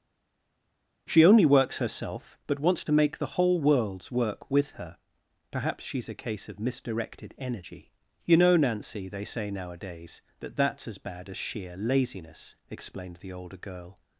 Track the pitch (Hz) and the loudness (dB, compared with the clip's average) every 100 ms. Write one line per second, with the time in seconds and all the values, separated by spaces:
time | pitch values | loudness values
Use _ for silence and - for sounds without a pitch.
0 | _ _ _ _ _ _ _ _ _ _ | _ _ _ _ _ _ _ _ _ _
1 | - 160 160 226 156 139 131 - 120 - | 2 8 10 10 8 6 4 -2 -4 -4
2 | 95 95 - _ - 139 156 175 - 151 | -6 -6 -10 _ -4 0 2 0 2 2
3 | 151 - 143 - 180 180 147 139 107 95 | 2 -2 -4 0 2 4 4 4 2 -6
4 | - 123 113 101 - 143 143 - 85 - | -4 -2 -2 -4 0 0 0 -8 -12 -14
5 | _ _ _ _ _ 131 135 - - 127 | _ _ _ _ _ -4 -4 -6 -6 -6
6 | 117 107 120 107 - 101 113 - - 113 | -6 -8 -6 -6 -8 -6 -4 -4 -4 -4
7 | 110 - 101 - 127 110 - 85 - _ | -4 -10 -16 -8 -6 -6 -8 -16 -18 _
8 | _ _ - 170 180 175 131 110 - 107 | _ _ 4 6 8 6 4 0 -6 -8
9 | 92 98 104 120 104 98 90 87 95 85 | -6 -6 -6 -6 -4 -4 -6 -8 -10 -10
10 | 82 - _ _ - 120 139 - - 101 | -14 -16 _ _ -10 -2 -2 -2 -12 -10
11 | 98 90 95 95 - 107 92 90 113 135 | -10 -10 -10 -8 -8 -6 -8 -4 0 2
12 | 127 95 80 - - - _ 107 - 98 | 0 -6 -12 -16 -20 -20 _ -12 -10 -10
13 | 92 85 95 90 90 90 101 90 87 95 | -10 -10 -10 -10 -10 -12 -10 -10 -12 -18
14 | _ | _